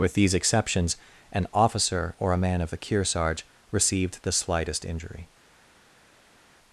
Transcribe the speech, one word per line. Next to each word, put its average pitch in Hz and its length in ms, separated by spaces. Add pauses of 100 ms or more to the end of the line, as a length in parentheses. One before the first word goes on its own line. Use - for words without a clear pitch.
With 92 140
these 98 180
exceptions, 90 640 (340)
an 92 220
officer 95 640
or 95 160
a 90 40
man 92 220
of 82 120
the 80 60
Kearsarge 85 680 (260)
received 95 540
the 95 80
slightest 82 520
injury. 82 460 (1400)